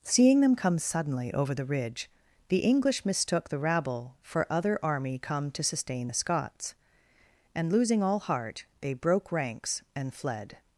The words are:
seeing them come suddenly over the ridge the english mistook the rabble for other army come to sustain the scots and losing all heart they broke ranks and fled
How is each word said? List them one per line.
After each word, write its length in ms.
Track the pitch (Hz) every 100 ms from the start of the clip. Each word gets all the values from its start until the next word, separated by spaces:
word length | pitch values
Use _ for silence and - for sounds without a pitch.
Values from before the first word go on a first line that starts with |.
seeing 380 | - - 254 277
them 140 | 277
come 240 | 247 185 170
suddenly 540 | - 165 147 127 123
over 200 | - 139
the 120 | 139
ridge 440 | 131 143 117 120 - _ _ _ _
the 100 | 185
english 460 | 214 269 269 254
mistook 440 | 196 185 - 170 -
the 100 | 143
rabble 560 | 156 170 135 120 123 _
for 240 | - 165 -
other 300 | 165 202 208
army 340 | 156 143 135 131
come 340 | - 147 143
to 120 | -
sustain 460 | 151 156 - 127 123
the 60 |
scots 640 | - - 165 139 _ - - _ _ _ _ _ _ _
and 160 | - 165
losing 320 | 208 233 226
all 160 | 190 202
heart 460 | - 135 113 - - _
they 120 | 139
broke 400 | 131 165 190 -
ranks 500 | 165 131 113 - - _
and 200 | - 135
fled 440 | - 143 110 104 - _